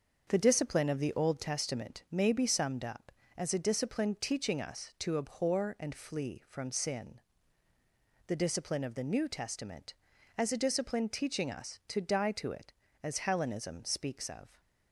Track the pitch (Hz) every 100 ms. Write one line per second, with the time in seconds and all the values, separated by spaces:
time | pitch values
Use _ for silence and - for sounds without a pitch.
0 | _ _ _ 190 226 254 254 165 147 139
1 | 147 - 160 151 - 147 - 123 110 -
2 | _ 175 202 233 254 - 139 127 117 113
3 | - _ _ - 175 185 208 214 233 -
4 | 208 202 - 277 - 156 107 - - _
5 | - 156 135 - 170 185 202 - 151 -
6 | - 156 135 87 _ - 131 - 160 123
7 | 98 117 _ _ _ _ _ _ _ _
8 | _ _ - 165 170 - - 147 131 120
9 | 131 233 311 - 120 - 104 80 - -
10 | _ _ - - 226 247 262 262 247 233
11 | 220 - 277 - 151 69 - - - 208
12 | 175 196 208 208 123 76 - _ _ _
13 | 151 - - 185 139 107 - 82 - -
14 | 139 - - 60 50 - _ _ _